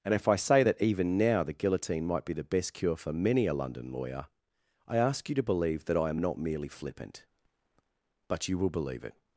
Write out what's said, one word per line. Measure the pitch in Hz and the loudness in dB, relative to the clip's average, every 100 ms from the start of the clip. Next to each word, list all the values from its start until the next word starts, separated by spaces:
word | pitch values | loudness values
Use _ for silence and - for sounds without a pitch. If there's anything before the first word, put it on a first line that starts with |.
And | 98 | 2
if | 104 - | 2 4
I | |
say | 101 - 135 | 2 6 6
that | 120 - | 6 4
even | 110 95 90 95 | 2 2 2 4
now | 113 107 | 4 2
the | 76 | 0
guillotine | 76 98 92 - 82 | -2 0 0 -2 -4
might | 82 85 | -2 -4
be | - | -4
the | 78 | -6
best | 71 92 - | 0 -2 -2
cure | - 90 | -4 -2
for | 80 - | -2 -4
many | 80 101 127 101 | -2 0 2 0
a | |
London | 71 65 62 64 | -2 -4 -8 -10
lawyer, | 64 64 67 69 _ _ _ _ _ - | -8 -6 -8 -12 _ _ _ _ _ -4
I | 117 | 0
ask | 123 139 - | 0 -2 -4
you | |
to | 139 | -2
believe | 120 90 85 78 | 0 0 0 -2
that | - 85 | 0 0
I | 80 | 2
am | 80 | 0
not | 87 - | -2 -2
merely | 80 78 71 | -4 -4 -6
flippant. | - 69 - 50 - _ _ _ _ _ _ _ _ _ _ _ | -8 -10 -10 -14 -14 _ _ _ _ _ _ _ _ _ _ _
But | 90 - | -4 -2
you | 92 | 0
will | 95 | 0
believe | 82 69 62 | 0 -4 -6
it. | 58 _ _ | -12 _ _